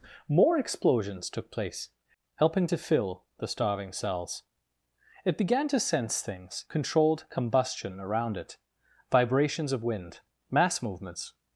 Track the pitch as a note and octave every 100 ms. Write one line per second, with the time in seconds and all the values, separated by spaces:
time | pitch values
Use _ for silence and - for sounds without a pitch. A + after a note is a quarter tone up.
0 | - - - D3 C4+ E4 - - F3 B2
1 | G2+ F#2+ - - - - G2 - - _
2 | _ _ _ - D#3+ F#3+ F3 E3+ - D3
3 | G2 F2+ _ _ A2 - A2 G2+ F#2+ -
4 | G#2 F2+ F2 - _ _ _ _ _ _
5 | _ - F#3+ - F#3+ B3 D4 B3+ - B2
6 | A2+ - - F#2 F2+ - - D#3 C#3 D#3+
7 | D#3 D#3 - - A#2+ C3 B2 - G#2 F#2
8 | F#2+ G#2+ A#2 F#2+ E2 - _ _ _ _
9 | _ B2+ B2 C3 D3 - D3 C3 A#2 G#2+
10 | F2 - _ _ _ C3+ F3+ - A2+ F2+
11 | F#2+ E2 - _ _